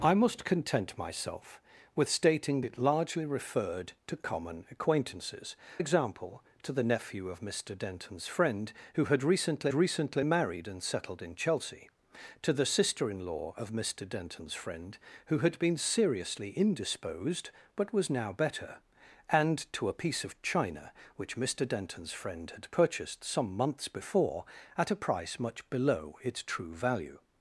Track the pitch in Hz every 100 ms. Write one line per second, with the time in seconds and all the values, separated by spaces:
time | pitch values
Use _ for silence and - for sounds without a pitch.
0 | 165 196 240 - - 175 143 127 92 -
1 | 85 - 90 85 - - _ - - -
2 | 143 - 170 156 - 139 123 - 131 151
3 | 165 165 151 139 - 127 95 87 87 -
4 | - - - 85 82 82 - - - 156
5 | 127 90 - 95 - - - - 151 170
6 | 120 - 92 - _ _ - 135 117 113
7 | - 104 92 87 104 - - 95 104 90
8 | - 87 - - 165 101 107 - - -
9 | 143 139 143 185 - 147 147 135 170 -
10 | 143 143 151 170 120 87 101 92 - -
11 | - 90 85 85 160 160 - - - _
12 | _ - - - - 139 127 - - -
13 | 123 98 90 78 78 - 107 113 - -
14 | 98 104 87 - 82 - - 85 90 -
15 | - - - 156 165 - 170 170 - -
16 | 202 104 85 - 101 - 208 165 101 -
17 | - 82 117 175 - - - - 202 214
18 | 180 131 107 95 156 - - - _ _
19 | - - - 156 156 151 - - 104 -
20 | 170 131 - - - 180 107 73 - -
21 | - - 98 117 123 - 135 110 95 -
22 | 82 - 101 85 82 - - - 165 -
23 | - - - - 113 95 135 135 - 98
24 | - 202 131 85 - - - - 170 196
25 | - 95 85 - 120 - - 127 139 95
26 | 76 - 127 - - - 82 82 123 117
27 | 71 71 _ _